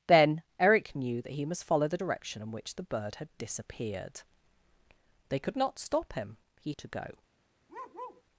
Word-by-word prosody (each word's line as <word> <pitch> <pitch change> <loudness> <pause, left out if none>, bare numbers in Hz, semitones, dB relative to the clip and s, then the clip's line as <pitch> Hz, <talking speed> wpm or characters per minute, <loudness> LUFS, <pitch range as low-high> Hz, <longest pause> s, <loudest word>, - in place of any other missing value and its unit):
Then 155 -2 +9 0.2
Eric 210 0 +7
knew 125 -3 -2
that 130 - -11
he 145 +1 -3
must 175 +4 -4
follow 150 -3 +4
the 175 - -2
direction 180 - -3
in 110 +1 -9
which 110 - -8
the 190 - -8
bird 105 - -5
had 155 - -10
disappeared. 110 -2 -5 1.1
They 135 - 0
could 140 - -5
not 265 0 +1
stop 305 +3 -1
him, - - -7 0.2
he - - -5
to - - -13
go. - - -9
150 Hz, 165 wpm, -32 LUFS, 115-180 Hz, 1.1 s, Then